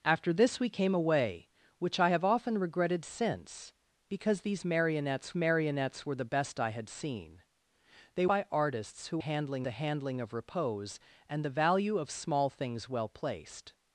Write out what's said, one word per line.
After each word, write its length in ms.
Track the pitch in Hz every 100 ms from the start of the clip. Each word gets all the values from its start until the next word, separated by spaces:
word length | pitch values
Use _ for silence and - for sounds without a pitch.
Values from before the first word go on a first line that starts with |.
After 300 | 151 165 -
this 260 | 170 247 -
we 100 | 247
came 260 | - 190
away, 540 | 180 160 156 113 85 - _ _ _
which 220 | 175 -
I 100 | 175
have 140 | 175
often 340 | 185 233 - 214
regretted 480 | 180 175 175 175
since, 680 | - - 226 98 - - - _ _ _ _
because 320 | 202 214 202
these 240 | 208 202
marionettes 680 | 180 165 165 151 143 135 - 175
marionettes 720 | 165 165 151 143 135 -
were 100 | -
the 100 | 131
best 340 | 120 139 143 -
I 100 | 113
had 180 | 113 107
seen. 540 | - 156 113 80 85 _ _ _ _ _ - -
They 100 | - 180
by 200 | 202 -
artists 560 | 151 151 123 104 - -
who 160 | 160
handling 500 | 156 151 147 135
the 80 | 127
handling 500 | 110 151 151 135 127
of 120 | 113
repose 680 | 117 - 185 139 104 101 - - - -
and 160 | 147
the 40 | 147
value 500 | 135 160 190 202 208
of 120 | 147
small 380 | - - 143 139
things 400 | - 127 117 120
well 200 | 123 110
placed. 680 | - 147 92 - - - _ _